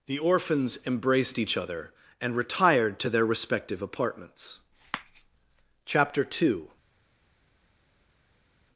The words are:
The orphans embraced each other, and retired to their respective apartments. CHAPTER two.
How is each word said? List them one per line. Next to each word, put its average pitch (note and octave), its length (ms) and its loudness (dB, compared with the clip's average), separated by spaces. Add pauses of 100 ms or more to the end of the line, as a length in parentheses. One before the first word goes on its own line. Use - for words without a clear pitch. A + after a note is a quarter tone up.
The C#3 120 -6
orphans D#3 680 2
embraced B2+ 500 0
each A2 200 -2
other, F2 360 -8 (260)
and A#2+ 160 -4
retired A#2+ 640 2
to - 100 -2
their A2+ 160 4
respective A2 580 -2
apartments. - 760 -8 (1300)
CHAPTER C#3+ 400 2
two. A#2 460 0 (2000)